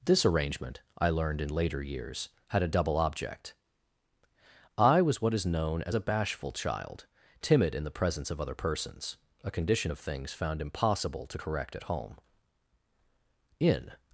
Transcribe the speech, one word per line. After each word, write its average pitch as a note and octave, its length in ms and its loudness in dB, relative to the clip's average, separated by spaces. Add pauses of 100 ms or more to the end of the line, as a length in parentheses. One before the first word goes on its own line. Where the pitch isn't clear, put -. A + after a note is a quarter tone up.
This - 220 4
arrangement, D2+ 560 0 (160)
I E2+ 140 2
learned D#2 300 0
in C#2+ 80 -2
later D#2 340 0
years, C2 460 -8 (180)
had F#2+ 160 2
a F2 40 2
double E2 300 2
object. - 560 -2 (1200)
I C3+ 240 8
was D#3 200 2
what A2+ 120 2
is G2 120 0
known E2 380 0
as F2+ 120 -2
a A2+ 80 2
bashful G#2 520 -2
child, G1+ 540 -6 (340)
timid F#2 340 4
in D2+ 100 -4
the D2+ 60 -4
presence F2 400 -2
of D2+ 100 -6
other C2+ 140 -4
persons, - 640 -6 (260)
a - 80 -6
condition E2 400 0
of D2+ 100 -4
things C#2 360 -8
found D#2 260 -4
impossible D2+ 680 -2
to - 100 -10
correct D2+ 400 -6
at - 80 -10
home. A1+ 340 -6 (1400)
In A2+ 340 2 (180)